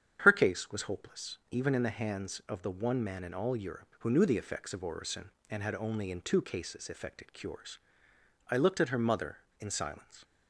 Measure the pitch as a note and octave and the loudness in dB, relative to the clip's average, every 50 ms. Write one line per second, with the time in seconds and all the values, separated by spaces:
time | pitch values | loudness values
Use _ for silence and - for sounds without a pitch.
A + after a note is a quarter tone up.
0 | _ _ _ - - G3+ G3+ - - G2 F2+ - - - - G2+ - - G2+ - | _ _ _ 8 8 8 10 10 4 4 4 0 -8 -6 -8 -8 -4 -4 -6 -6
1 | - - - - - - - _ _ _ - B2 C3 C#3 C3+ B2 B2 A2+ G2 - | -6 -16 -14 -12 -12 -12 -12 _ _ _ -4 0 0 2 2 2 2 0 -2 -2
2 | A#2 G#2+ G2+ F#2+ G2 F#2+ - - _ - A2 F#2+ - G#2 F#2 F#2 G#2+ A#2+ C3 C3 | -2 -2 -2 -4 -6 -8 -10 -12 _ -8 -8 -4 -4 -6 -4 -2 -2 0 0 0
3 | A2+ G2 F#2+ F#2 F2+ F2 F2+ F#2 G#2 B2 B2+ A2+ G2 F2 - - - _ _ _ | 0 -2 -4 -6 -8 -8 -6 -4 -2 -2 -2 -2 -4 -6 -8 -10 -14 _ _ _
4 | - A#2 A#2+ D#3 G#3+ F3 A#2 F2+ - - - - - - - F#2+ F#2 E2+ D#2+ E2+ | 0 4 6 6 6 6 4 0 0 -4 -8 -8 -6 -8 -8 -6 -6 -6 -6 -6
5 | - - - F2+ F2 F2+ _ _ _ _ A2 G#2 G2+ G#2+ G2+ F#2+ A2 A2+ A2 G#2+ | -6 -8 -8 -8 -10 -16 _ _ _ _ -8 -4 -4 -4 -4 -2 -2 -2 -2 -2
6 | G2+ F#2 F2+ F2+ - - - F#3 - - - F#2 E2 - - - - - - - | -2 -4 -6 -6 -2 2 2 2 2 0 -6 -6 -6 -8 -12 -12 -12 -12 -10 -10
7 | - - - - - - _ - - F2+ D#2 - - - - - _ _ _ _ | -10 -10 -10 -14 -20 -20 _ -8 -8 -8 -8 -8 -12 -16 -18 -18 _ _ _ _
8 | _ _ _ _ _ _ _ _ _ - B2 B2+ D3 F#3 F#3 - E3+ B2+ C3 A#2+ | _ _ _ _ _ _ _ _ _ 0 2 4 4 4 4 4 0 2 4 2
9 | A#2 A#2 A2+ F2+ D#2+ D2 - - _ _ _ _ G#2+ G2+ - - E2 D2+ - - | 4 4 4 2 2 -6 -8 -14 _ _ _ _ -8 -6 -4 -4 -4 -4 -6 -10
10 | - _ - - - _ _ _ _ | -16 _ -20 -20 -20 _ _ _ _